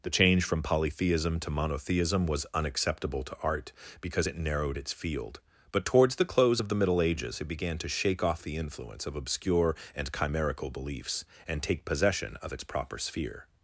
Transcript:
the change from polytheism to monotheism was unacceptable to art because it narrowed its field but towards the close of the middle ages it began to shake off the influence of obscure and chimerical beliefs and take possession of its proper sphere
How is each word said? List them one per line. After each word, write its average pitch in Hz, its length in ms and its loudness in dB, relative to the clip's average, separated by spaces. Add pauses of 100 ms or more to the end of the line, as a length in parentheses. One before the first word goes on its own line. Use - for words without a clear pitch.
the 90 60 -4
change 92 360 6
from 80 180 0
polytheism 80 760 2
to 78 100 -4
monotheism 82 720 0
was 73 300 0
unacceptable 73 680 -2
to - 220 -10
art 78 280 -2 (300)
because 87 260 -2
it 73 120 -4
narrowed 76 400 -2
its 67 160 -8
field 65 480 -6 (320)
but 101 120 0
towards 127 320 8
the 180 100 2
close 120 360 4
of 110 80 -2
the 104 80 0
middle 92 260 4
ages 80 380 0
it - 80 -6
began 82 320 -4
to - 80 -6
shake 95 340 0
off 85 220 0
the 78 140 -4
influence 65 500 -8
of 71 80 -6
obscure 82 600 2 (180)
and 71 160 -6
chimerical 76 580 -2
beliefs 65 540 -8 (240)
and 80 160 -4
take - 220 -2
possession 82 580 0
of - 80 -8
its 65 140 -8
proper - 340 -6
sphere - 480 -6 (160)